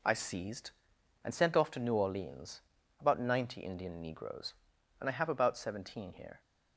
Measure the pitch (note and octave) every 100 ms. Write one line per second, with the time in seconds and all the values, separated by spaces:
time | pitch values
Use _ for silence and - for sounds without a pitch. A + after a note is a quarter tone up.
0 | A2 A2 - F#2 F#2+ A#2+ - _ _ _
1 | _ _ - - E3+ D#3+ D3+ C#3 A#2+ A2
2 | G2 F#2+ D#2+ C2+ D2+ - _ _ _ _
3 | C#3+ - B2 B2 A#2+ - F#2 F2+ F2+ E2+
4 | E2 D#2 - - - - _ _ _ _
5 | C3+ B2 D#3+ C3 B2 - A2 G#2 F#2 A#2
6 | F#2 - - - _ _ _